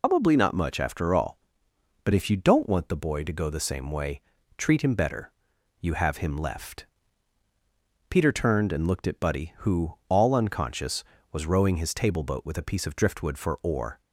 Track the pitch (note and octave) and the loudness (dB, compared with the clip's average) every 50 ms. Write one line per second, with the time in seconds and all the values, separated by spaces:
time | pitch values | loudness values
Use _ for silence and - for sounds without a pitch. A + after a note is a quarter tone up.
0 | - - F#4 F4 A#3 E3+ D#3 C3+ G2+ - - F2+ E2 C2+ - - C#2 B1 - - | 2 2 2 4 6 6 6 6 4 4 2 0 -2 -2 -2 -2 -4 -4 -2 -2
1 | F2 E2+ F#2 E2+ G1+ - - _ _ _ _ _ _ _ _ _ _ _ _ _ | 0 2 2 2 2 0 -8 _ _ _ _ _ _ _ _ _ _ _ _ _
2 | _ G2+ G2 F#2+ - - G#2 F#2+ - - A3+ D#4 - - G2 F2 D#2 _ F2 D2 | _ 2 2 2 2 0 -2 2 4 4 4 4 4 2 0 -2 0 _ -6 -4
3 | - D#2+ D2+ D2+ D2+ D#2+ D#2+ D#2+ E2 D2+ D2+ D#2 - - C#2+ C2+ C2 C#2+ D2+ D2 | -4 -4 -4 -4 -4 -6 -6 -4 -4 -4 -4 -4 -4 -4 -6 -6 -6 -6 -4 -4
4 | C#2+ C#2+ C#2+ - _ _ _ _ _ _ _ - - - D#3 D3 - C#3 A#2+ - | -4 -4 -6 -8 _ _ _ _ _ _ _ -4 2 2 2 4 2 0 2 0
5 | E2 C#2 - - - - _ _ _ _ _ _ _ _ _ _ - E2+ D#2 - | 0 -2 -2 -8 -12 -14 _ _ _ _ _ _ _ _ _ _ -4 -4 -2 0
6 | F2 D#2 D2+ - - D#2+ C#2+ D2 D#2 C2+ - - - - - - - _ _ _ | 0 -2 -2 -2 -6 -4 -4 -4 -4 -6 -6 -8 -14 -16 -18 -20 -20 _ _ _
7 | _ _ _ _ _ _ _ _ _ _ _ _ _ _ _ _ _ _ _ _ | _ _ _ _ _ _ _ _ _ _ _ _ _ _ _ _ _ _ _ _
8 | _ _ - F3+ D#3 D3 - - - A#2+ G#2+ G#2 G#2 G2 E2 D2 D#2+ E2+ F#2 - | _ _ 2 4 4 4 2 4 2 2 4 4 2 0 0 0 0 0 0 0
9 | - F#2 - _ - E2 D2+ D2 D#2 D#2+ _ - - G#2+ F#2 E2+ E2 D#2 - _ | -2 -6 -4 _ -2 -2 -2 -2 -6 -10 _ -4 -2 0 0 0 0 -4 -6 _
10 | _ _ F#2 G2 A2 B2+ C3+ B2+ A2 G2+ - - D#2 B1 - - C#2+ - - - | _ _ 4 4 4 4 4 2 0 0 -2 -4 -4 -4 -4 -8 -6 -6 -6 -8
11 | - _ _ _ _ _ - D#2+ D#2 D#2+ F#2 F#2+ G2 G2 F#2 D#2+ E2 D#2+ - - | -10 _ _ _ _ _ -8 -6 -2 2 2 4 4 4 2 0 -2 -4 -2 0
12 | - G#2+ E2+ E2+ D2 C#2 C#2 - _ D2+ D#2+ - D#2+ - - F#2+ - - D#2+ - | -2 0 0 -2 -4 -4 -6 -6 _ -6 -8 -6 -6 -4 -6 -4 -4 -6 -2 0
13 | A2+ G2 - - - D#2 C#2+ - - E2+ D#2 - - E2+ D2+ C2 A#1 A1 - _ | 0 0 0 -2 -6 -6 -6 -4 -4 -6 -4 -2 -4 -4 -4 -4 -6 -8 -10 _
14 | _ _ | _ _